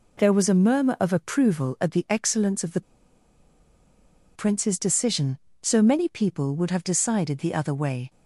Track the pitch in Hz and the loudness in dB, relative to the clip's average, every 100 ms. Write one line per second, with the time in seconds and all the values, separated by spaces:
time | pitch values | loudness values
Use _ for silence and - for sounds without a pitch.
0 | _ - 208 196 196 185 202 269 262 - | _ 0 2 4 4 4 4 2 0 0
1 | 175 180 - - 247 156 131 131 175 349 | -2 -2 -2 2 2 2 -4 -2 -2 -2
2 | - 220 - 226 202 196 170 - _ _ | -2 -4 -2 -2 -2 -2 -4 -6 _ _
3 | _ _ _ _ _ _ _ _ _ _ | _ _ _ _ _ _ _ _ _ _
4 | _ _ _ - 208 202 220 185 196 - | _ _ _ -4 -2 0 -2 -2 -2 0
5 | 240 - 135 131 - - - 226 214 302 | -2 -2 -4 -4 -12 -10 0 4 4 4
6 | 349 - 202 - 139 143 175 180 180 170 | -2 -2 -4 -2 -4 -2 -2 -2 -2 -2
7 | - 220 151 139 165 180 151 143 147 127 | 0 -2 -2 -4 -4 -4 -4 -4 -4 -4
8 | 127 _ | -10 _